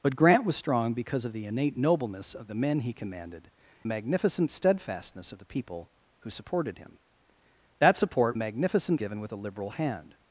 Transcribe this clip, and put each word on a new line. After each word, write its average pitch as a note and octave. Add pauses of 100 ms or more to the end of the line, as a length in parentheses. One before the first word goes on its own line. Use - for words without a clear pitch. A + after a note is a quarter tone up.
But C3+
Grant F#3
was F3
strong A#2
because A#2+
of A2+
the A2
innate B2+
nobleness B2
of A2
the G#2
men C#3+
he A#2
commanded, F2 (300)
the -
magnificent C#3
steadfastness G#2
of G2+
the G2
people F2 (300)
who A#2
supported C3
him. - (800)
That F3
support A#2+
magnificent C#3+
given G#2
with G#2+
a A2
liberal G2+
hand. G#2+ (160)